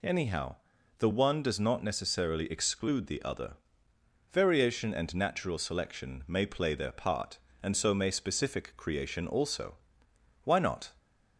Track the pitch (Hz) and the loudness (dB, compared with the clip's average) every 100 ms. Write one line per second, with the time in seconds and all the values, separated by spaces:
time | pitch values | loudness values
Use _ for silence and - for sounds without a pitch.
0 | 180 180 127 85 65 - _ _ _ _ | 2 0 2 0 -2 -8 _ _ _ _
1 | 113 104 135 151 131 101 107 123 104 - | 2 6 4 4 0 2 2 2 -2 -2
2 | 95 - 85 80 80 78 - - 113 135 | -2 0 0 0 -2 -2 -2 0 0 0
3 | - 76 - - 64 - _ _ _ _ | -2 -6 -4 -6 -8 -10 _ _ _ _
4 | _ _ _ 180 190 160 123 120 113 90 | _ _ _ 2 4 6 4 2 -2 -2
5 | 82 90 98 - 92 82 - 87 80 - | -2 0 0 0 -4 -4 -2 -2 -4 -8
6 | 65 65 71 87 101 - 85 73 65 - | -10 -10 -2 0 0 0 0 0 -4 -2
7 | 95 69 - - _ - 98 98 110 98 | -2 0 -4 -12 _ -6 -2 2 2 2
8 | 95 - 98 - 139 92 - - - 73 | 0 0 -4 -2 -2 -4 -8 -8 -4 -2
9 | 69 - 87 123 143 - - - _ _ | -4 -4 -2 0 0 -4 -8 -12 _ _
10 | _ _ _ _ - 180 131 60 - _ | _ _ _ _ 2 4 4 -2 -10 _
11 | _ _ _ | _ _ _